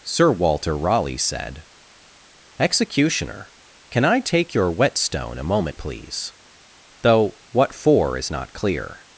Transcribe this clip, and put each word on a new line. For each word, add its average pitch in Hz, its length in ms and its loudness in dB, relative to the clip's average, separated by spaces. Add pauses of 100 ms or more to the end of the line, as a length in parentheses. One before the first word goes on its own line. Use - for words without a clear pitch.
Sir - 280 2
Walter 82 460 0
Raleigh 78 400 0
said, 65 480 -8 (920)
"Executioner, 143 920 -2 (360)
can 123 160 2
I 220 140 4
take 175 340 0
your 92 180 4
whetstone 69 680 -2
a 64 60 -8
moment, 90 360 0
please?" - 560 -10 (680)
though 113 380 4 (120)
what 127 220 2
for 85 440 2
is 65 120 -6
not 69 240 -8
clear. 71 540 -4 (100)